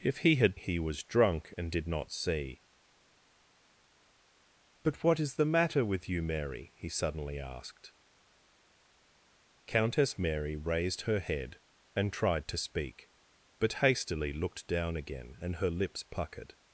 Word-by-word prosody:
"If 135 +2 0
he 165 -2 +8
had 100 -8 +5
he 90 -2 -3
was 80 -2 -3
drunk 100 -9 +3
and 85 -1 -5
did 85 -1 -2
not 75 -3 -3
see... 70 -5 -2 2.2
But 155 -3 0
what 165 -1 +6
is 145 -3 -1
the 150 - +5
matter 160 -3 +4
with 95 -4 -2
you, 90 -2 -1
Mary?" 75 -4 -4
he - - -8
suddenly 75 -2 -2
asked. 65 -1 -11 1.7
Countess 115 +3 +3
Mary 75 -3 -1
raised 85 +3 -1
her 110 -2 +2
head 90 - -4 0.4
and 100 0 +1
tried - - +1
to - - -2
speak, - - -3 0.5
but 110 +5 +1
hastily 85 - +3
looked 85 +4 -5
down 85 -1 -1
again 65 -4 -9
and 90 0 -4
her 85 - +1
lips 90 +2 -2
puckered. - - -8
85 Hz, 140 wpm, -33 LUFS, 75-115 Hz, 2.2 s, he